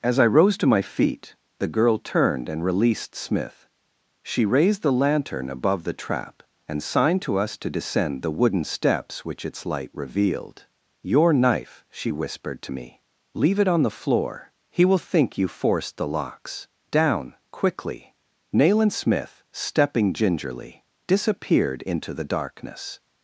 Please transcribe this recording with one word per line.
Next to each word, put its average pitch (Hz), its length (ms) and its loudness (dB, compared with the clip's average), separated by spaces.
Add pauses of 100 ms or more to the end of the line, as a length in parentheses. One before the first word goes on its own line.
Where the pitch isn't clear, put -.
As 120 140 2
I 123 80 6
rose 160 320 4
to 175 100 2
my 110 140 4
feet - 540 -2 (240)
the 95 80 -2
girl 110 320 2
turned 85 500 -2
and 80 160 -4
released 101 480 0
Smith. - 560 -6 (540)
She 113 240 0
raised 170 340 2
the 147 100 2
lantern 135 560 0
above 85 360 -2
the 85 100 -4
trap, - 480 -8 (260)
and 76 140 -4
signed 156 400 0
to 104 160 -2
us 104 200 -2
to - 120 -6
descend 78 540 -2
the 80 120 -4
wooden 95 280 2
steps - 600 -4
which 78 220 -8
its - 180 -8
light 71 300 -6
revealed. 73 720 -4 (380)
"Your 151 300 4
knife," 120 580 0
she - 200 -6
whispered 76 520 -8
to - 80 -10
me. 64 320 -10 (320)
"Leave 180 260 0
it 196 80 2
on 170 160 2
the 117 160 -2
floor. 85 540 -2 (180)
He 175 140 4
will 185 180 2
think - 340 2
you 92 120 0
forced - 480 -2
the 80 100 -2
locks. - 600 -8 (220)
Down! 123 440 0 (160)
Quickly!" - 600 -4 (400)
Nayland 202 400 4
Smith, - 580 -2
stepping 120 600 0
gingerly, 69 720 -2 (220)
disappeared 131 760 0
into 82 280 -4
the 73 120 -6
darkness. - 760 -8 (240)